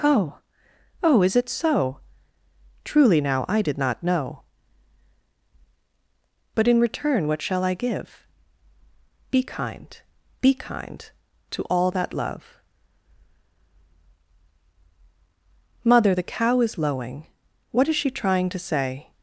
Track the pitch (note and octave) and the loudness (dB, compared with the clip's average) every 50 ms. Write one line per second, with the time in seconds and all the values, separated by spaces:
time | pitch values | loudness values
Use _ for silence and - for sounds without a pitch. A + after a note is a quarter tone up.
0 | - D4 D4 A3 F3+ D3+ - - _ _ _ _ _ _ _ _ _ _ _ _ | 4 4 4 2 2 -2 -6 -16 _ _ _ _ _ _ _ _ _ _ _ _
1 | - D#4+ D4 G#3+ F3+ F#3+ - A#3+ - - - - - D#4+ D4+ G3 C3+ C3 C3 - | 2 4 4 4 4 4 2 2 0 0 -8 -2 0 0 2 2 0 -2 -4 -10
2 | - - - _ _ _ _ _ _ _ _ _ - - _ - _ - - D4+ | -20 -20 -20 _ _ _ _ _ _ _ _ _ -20 -20 _ -18 _ 0 4 6
3 | D4 A3+ F3+ D3+ C#3+ C#3 C3+ C3 - - G3+ A3 G3 D#3 C#3 D3 C#3 B2+ A#2 - | 6 6 6 4 2 2 0 -2 0 0 -2 0 0 -2 -2 0 0 -2 -2 -2
4 | - F3 F3+ D#3+ C3+ B2+ C3+ - _ _ _ _ _ _ _ _ _ _ _ _ | -2 -2 0 0 -2 -6 -10 -14 _ _ _ _ _ _ _ _ _ _ _ _
5 | _ _ _ _ _ _ _ _ _ _ _ _ - _ _ _ _ _ _ _ | _ _ _ _ _ _ _ _ _ _ _ _ -20 _ _ _ _ _ _ _
6 | _ _ _ _ _ _ _ _ _ _ _ A3+ G#3 A#3+ A#3+ A#3 A#3 A3+ - - | _ _ _ _ _ _ _ _ _ _ _ 0 2 4 4 4 2 0 -2 -4
7 | - D4 C#4+ G#3 D#3 D3+ D3+ D#3 - - F#3+ F#3 F#3 F#3 F#3 F3+ A#3+ B3 G3+ C#3 | -2 -2 0 0 0 0 -2 -4 -4 -4 -4 -2 -2 -2 -2 -2 -4 -4 -4 -6
8 | - - - - _ _ _ _ _ _ _ _ _ - _ _ _ - _ _ | -8 -12 -20 -20 _ _ _ _ _ _ _ _ _ -20 _ _ _ -20 _ _
9 | _ _ _ _ _ _ - C4 B3+ - - - B2+ A#2 - - - - - - | _ _ _ _ _ _ -2 -2 -2 -2 -8 -8 -8 -8 -8 -12 -16 -20 -20 -20
10 | _ _ _ _ _ _ _ _ - C4 C4 - - - - C2+ - - - - | _ _ _ _ _ _ _ _ 2 2 2 2 -6 -10 -10 -10 -10 -12 -14 -16
11 | - - _ _ _ _ _ _ _ _ - - - - F3+ F3+ F3+ F#3 F3+ F#3 | -18 -20 _ _ _ _ _ _ _ _ -8 -8 -4 -2 0 0 0 0 0 -2
12 | F3+ - - D3 A#2+ - - - - - - _ _ _ _ _ _ _ _ _ | -6 -4 -4 -6 -6 -6 -8 -10 -16 -20 -20 _ _ _ _ _ _ _ _ _
13 | _ _ - _ - _ _ _ _ _ _ _ _ _ _ _ _ _ _ _ | _ _ -20 _ -20 _ _ _ _ _ _ _ _ _ _ _ _ _ _ _
14 | _ _ _ _ _ _ _ _ _ _ _ _ _ _ _ _ _ _ _ _ | _ _ _ _ _ _ _ _ _ _ _ _ _ _ _ _ _ _ _ _
15 | - - _ _ _ _ _ _ _ _ _ _ _ _ _ _ _ A#3 A#3+ A#3+ | -20 -20 _ _ _ _ _ _ _ _ _ _ _ _ _ _ _ 4 4 6
16 | G3+ G3+ F#3 F3+ F3 - - - A3+ A#3 B3+ B3+ A#3+ A3 - E3+ D3+ D3 C#3 B2+ | 6 4 2 0 -2 -6 -6 -2 -2 0 2 2 0 0 0 -2 -2 -2 -2 -2
17 | B2 A#2+ C3+ C#3+ D#3 _ _ _ _ _ _ _ _ _ - - - D4+ D4+ - | -6 -8 -10 -12 -14 _ _ _ _ _ _ _ _ _ 0 0 0 2 0 -2
18 | - C4 - - - G3 F#3+ F#3 F3+ F3+ - F3 - - E3 C#3+ C3+ C3 C3 C3+ | -2 -4 -6 -2 -2 0 0 0 0 -2 -4 -6 -6 -4 -2 -2 -2 -4 -6 -10
19 | - _ _ _ | -14 _ _ _